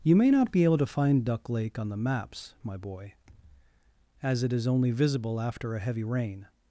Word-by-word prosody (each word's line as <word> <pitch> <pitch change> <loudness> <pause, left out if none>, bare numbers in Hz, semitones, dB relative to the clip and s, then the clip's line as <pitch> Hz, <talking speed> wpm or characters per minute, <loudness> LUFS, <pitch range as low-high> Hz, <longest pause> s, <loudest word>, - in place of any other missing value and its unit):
You 165 +1 +6
may 240 +8 +7
not 260 -4 +4
be 180 -4 +4
able 165 -2 +4
to 140 - +1
find 140 -3 +2
Duck 115 -1 -4
Lake 110 -1 -4
on 110 -2 -5
the 100 - -7
maps, 125 0 -5
my 105 -4 -8
boy, 100 +1 -13 1.1
as 130 -2 0
it 130 -1 -1
is 120 -1 -1
only 125 0 +2
visible 120 -3 0
after 115 0 -5
a - - -5
heavy 115 +1 -4
rain. 110 -4 -5
120 Hz, 205 wpm, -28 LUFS, 110-135 Hz, 1.1 s, may